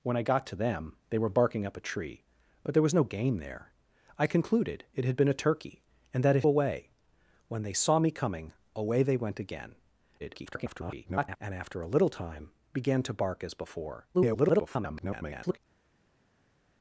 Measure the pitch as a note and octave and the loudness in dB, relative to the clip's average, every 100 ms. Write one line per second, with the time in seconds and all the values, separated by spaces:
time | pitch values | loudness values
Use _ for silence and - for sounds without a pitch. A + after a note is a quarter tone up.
0 | B2 A#2+ A#2 C3 - F2 A#2 F2 D#2+ - | 0 -2 2 0 0 -4 -2 -2 -6 -14
1 | _ A2 A2 G2+ A#2+ A2 G2 - - G#2 | _ -2 2 4 4 2 -4 -6 -8 -6
2 | D#2 A1+ _ _ _ _ - D3+ D#3 E3+ | -8 -10 _ _ _ _ 2 4 6 4
3 | A#2+ G2+ B2+ G#2 C#2+ - - _ _ _ | 2 0 0 0 -6 -12 -16 _ _ _
4 | _ - D3+ F3 - A#3 - D2+ - - | _ -2 2 2 2 2 0 -6 -8 -2
5 | B2+ C3 C#3 C#3 D3+ D#3 - - _ _ | 0 4 4 4 0 0 -6 -18 _ _
6 | _ C3 C3+ C#3 D3+ C#3+ C#3 C#2+ - _ | _ 2 4 6 6 4 2 -2 -10 _
7 | _ _ _ _ _ A2+ G#2 F#2+ - D#3+ | _ _ _ _ _ -6 -2 0 4 4
8 | D#3+ D#3 B2 E2+ D#2+ - _ - G#2+ B2 | 4 0 -4 -4 -10 -18 _ -6 0 2
9 | C3+ B2+ A2 G2 G2+ C#2+ A1+ - _ _ | 2 2 -2 -6 -8 -10 -12 -18 _ _
10 | _ _ D2 - - - - - F2 - | _ _ -14 -12 -14 -8 -10 -8 -10 -10
11 | - F#2+ - F#2+ G2+ F#2 - F#2 E2 C#3+ | -4 -4 -4 -8 -8 -8 -8 -8 0 2
12 | F#3 - E2+ D2+ D2 _ _ C3+ B2 C3 | 2 0 -10 -10 -16 _ _ -4 0 0
13 | B2+ G#2 G2 F2+ F2 - - - D#2 - | -2 -2 -2 -2 -8 -10 -10 -8 -8 -10
14 | _ F3+ A#2+ A2 - F3+ - B2 F#2+ D#2 | _ 2 2 4 4 4 0 -4 -4 -4
15 | F#2+ - D#2 C#2 - - _ _ _ _ | -6 -6 -6 -6 -6 -6 _ _ _ _
16 | _ _ _ _ _ _ _ _ | _ _ _ _ _ _ _ _